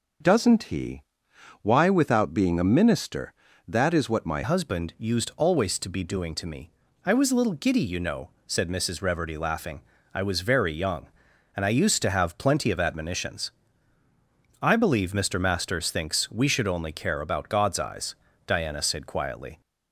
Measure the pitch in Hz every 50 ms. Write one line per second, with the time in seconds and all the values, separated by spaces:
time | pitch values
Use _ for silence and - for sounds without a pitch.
0 | _ _ _ _ - 170 196 233 - 240 233 214 - - 92 71 64 60 65 71
1 | _ _ _ _ _ _ _ - - - - _ - 98 117 139 165 190 202 175
2 | 147 - 123 107 101 71 80 104 95 90 85 85 87 95 113 160 220 240 196 -
3 | - - - 69 64 - _ _ _ _ _ _ _ - 95 110 131 165 170 156
4 | 120 - 113 101 - 80 78 73 69 113 170 190 165 - 101 85 85 82 - _
5 | 113 110 120 117 110 - - - 151 175 185 147 107 92 - - - 98 90 95
6 | 90 82 104 95 87 82 78 - - 85 78 65 - - _ _ _ _ _ _
7 | _ 175 214 254 285 262 269 240 247 226 170 139 - 254 262 247 143 92 87 87
8 | 87 85 71 65 65 - _ _ _ - - - 92 85 90 90 - - 87 -
9 | 98 92 87 82 85 78 78 76 80 80 78 76 - 87 76 71 - _ _ _
10 | _ _ _ - 98 101 95 85 92 110 131 135 104 85 76 80 92 95 87 69
11 | - - _ _ _ _ _ _ _ _ _ 101 98 101 113 131 196 220 - -
12 | - 101 95 95 90 82 - - - 135 139 - - 123 90 80 87 78 71 80
13 | 80 82 90 - - - - - - - _ _ _ _ _ _ _ _ _ _
14 | _ _ _ _ _ _ _ _ _ _ _ _ - 147 208 233 240 196 135 107
15 | 92 87 101 101 95 - - 90 92 92 87 85 - - 95 85 - - - 95
16 | 80 78 - - - - - 104 135 143 - - 110 101 90 85 82 80 78 -
17 | - 95 78 71 76 82 87 76 - - 107 104 104 101 - 87 71 52 50 -
18 | - - - _ _ _ _ _ _ - 98 87 82 78 73 73 - - - 78
19 | 67 - - 87 71 67 57 58 69 64 80 _ _ _ _ _ _ _